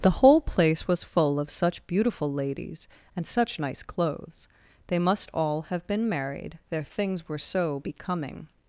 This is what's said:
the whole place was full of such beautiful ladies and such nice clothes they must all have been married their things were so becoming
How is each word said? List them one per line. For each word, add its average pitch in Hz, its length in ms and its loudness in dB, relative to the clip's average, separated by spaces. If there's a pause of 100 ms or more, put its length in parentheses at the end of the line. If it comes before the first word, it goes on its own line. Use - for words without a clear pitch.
the 220 100 6
whole 285 300 8
place 160 460 2
was 175 160 0
full 147 360 2
of 147 120 -4
such - 340 -2
beautiful 180 460 0
ladies 139 560 -6 (280)
and 170 120 -4
such - 320 0
nice 139 240 -6
clothes - 640 -6 (400)
they 175 120 0
must 175 340 2
all 156 360 0
have 175 160 -4
been 220 240 -2
married 143 480 -6 (120)
their 156 140 -4
things 190 460 -4
were 151 80 -4
so 151 460 -2
becoming 156 640 -6 (200)